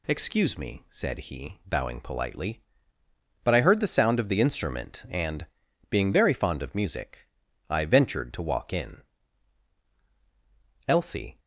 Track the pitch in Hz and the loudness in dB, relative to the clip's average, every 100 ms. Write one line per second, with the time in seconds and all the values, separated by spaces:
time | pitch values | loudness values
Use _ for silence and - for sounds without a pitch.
0 | - 147 - 214 160 - 62 58 _ - | -2 0 0 2 0 0 -8 -10 _ -6
1 | 69 60 - 65 69 - - 73 64 60 | -4 -6 -10 -12 -12 -14 -4 -2 -2 -8
2 | - 62 62 60 90 113 _ _ _ _ | -8 -6 -6 -6 -8 -8 _ _ _ _
3 | _ _ _ _ 113 120 143 214 214 - | _ _ _ _ 4 6 6 4 4 4
4 | 113 120 101 98 135 - 76 62 57 - | 4 2 2 2 2 2 -4 -4 -8 -12
5 | - 90 80 78 80 _ _ _ _ 104 | -8 -6 -4 -6 -10 _ _ _ _ 0
6 | 98 139 220 131 92 76 69 101 101 58 | 2 4 2 2 -2 -2 -4 -4 -2 -4
7 | - - _ _ _ _ _ 78 78 127 | -8 -18 _ _ _ _ _ -4 4 4
8 | 135 71 58 - 82 62 - 90 60 - | 4 -2 -6 -6 -2 -4 -2 -6 -6 -14
9 | _ _ _ _ _ _ _ _ _ _ | _ _ _ _ _ _ _ _ _ _
10 | _ _ _ _ _ _ _ _ - 165 | _ _ _ _ _ _ _ _ 2 2
11 | 170 - 52 - | 2 -2 -8 -14